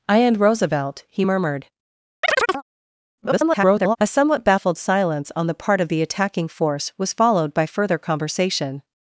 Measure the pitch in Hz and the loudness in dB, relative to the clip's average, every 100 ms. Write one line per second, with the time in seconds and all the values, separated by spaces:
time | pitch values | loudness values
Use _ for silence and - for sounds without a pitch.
0 | - 214 247 214 208 226 170 151 139 - | 2 2 4 4 2 2 0 -2 -4 -10
1 | _ - 185 190 165 139 - _ _ _ | _ -2 0 0 -2 -4 -10 _ _ _
2 | _ _ 622 622 480 277 - _ _ _ | _ _ -2 0 0 -2 -8 _ _ _
3 | _ _ 208 208 320 208 190 208 190 226 | _ _ -2 0 2 2 2 4 0 0
4 | 214 - 294 302 - 196 185 170 - 190 | 0 2 2 2 2 2 0 -2 0 0
5 | 180 147 143 - 170 160 - 196 165 160 | 0 -2 -6 -4 -4 -2 0 0 0 -2
6 | 160 - 196 - 165 - 156 143 - - | -2 -2 -2 -2 -6 -2 -2 -2 -6 -6
7 | 190 - 233 196 156 165 156 - 202 165 | -6 0 2 2 0 -2 -2 -2 -2 -2
8 | - 151 151 - 185 - 139 139 _ _ | -2 -4 -4 -2 -2 -2 -6 -8 _ _